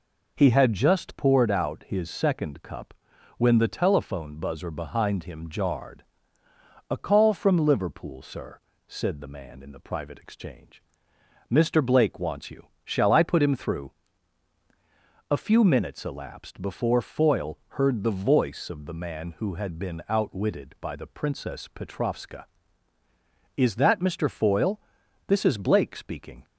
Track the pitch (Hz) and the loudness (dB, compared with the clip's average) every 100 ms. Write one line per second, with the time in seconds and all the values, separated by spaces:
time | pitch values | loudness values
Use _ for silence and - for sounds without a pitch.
0 | _ _ _ - 139 120 131 95 135 180 | _ _ _ 4 4 6 4 4 2 2
1 | - - 139 135 113 98 78 78 - 95 | -2 -2 2 4 4 0 -2 -6 -6 -4
2 | 82 - 156 135 82 71 - 60 - - | -4 -2 -2 -2 -6 -8 -12 -12 -12 -20
3 | _ _ _ _ 120 117 113 - 185 190 | _ _ _ _ 4 6 4 2 2 2
4 | - 92 76 76 87 82 87 78 78 117 | 0 -6 -6 -6 -6 -4 -6 -6 -4 -2
5 | 104 98 90 80 82 104 92 73 - - | 0 -2 -6 -10 -8 -4 -4 -4 -10 -18
6 | _ _ _ _ _ _ _ - _ 131 | _ _ _ _ _ _ _ -20 _ -8
7 | - 208 220 208 202 180 151 127 90 - | 2 4 4 2 2 4 4 2 0 -6
8 | 80 65 - - 65 - _ _ _ - | -12 -12 -12 -12 -12 -16 _ _ _ -4
9 | 107 76 71 71 64 64 69 67 - 82 | -4 -4 -10 -12 -14 -16 -16 -18 -8 -8
10 | 71 71 - - 85 60 60 - _ _ | -8 -14 -18 -14 -14 -14 -20 -20 _ _
11 | _ _ _ _ _ 127 160 160 123 127 | _ _ _ _ _ 2 4 2 4 4
12 | 107 - 87 76 - - - _ - - | 4 0 -6 -6 -12 -16 -20 _ -6 0
13 | 104 127 170 170 143 135 - 82 69 _ | 4 4 4 2 2 0 -2 -4 -6 _
14 | _ _ _ _ _ _ _ _ _ _ | _ _ _ _ _ _ _ _ _ _
15 | _ _ _ 147 - 226 202 131 80 - | _ _ _ -4 2 4 6 4 0 -6
16 | 87 71 65 - - - 95 - 120 123 | -10 -8 -12 -14 -18 -8 -8 -2 0 0
17 | - - 156 113 76 78 _ - 139 117 | 0 0 2 2 -2 -8 _ 0 0 2
18 | 110 95 101 147 76 - - 78 73 82 | -2 0 2 2 2 -8 -10 -10 -8 -8
19 | 87 80 82 - 107 87 101 82 95 82 | -8 -6 -8 -6 -6 -4 -6 -6 -6 -8
20 | - 110 110 92 107 78 69 _ 78 71 | -4 -4 -2 -4 -4 -4 -14 _ -10 -8
21 | 69 - 147 139 - - - - 98 - | -12 -6 -6 -4 -8 -10 -14 -14 -14 -4
22 | 117 - - - - _ _ _ _ _ | -4 -4 -12 -16 -18 _ _ _ _ _
23 | _ _ _ _ _ - 127 98 151 226 | _ _ _ _ _ 0 0 4 2 2
24 | 180 - 143 - 107 98 156 214 _ _ | -2 0 -4 0 2 2 0 -2 _ _
25 | _ _ - 202 190 107 98 196 139 - | _ _ -2 2 2 0 2 2 2 -8
26 | - 78 - 62 _ | -10 -10 -10 -18 _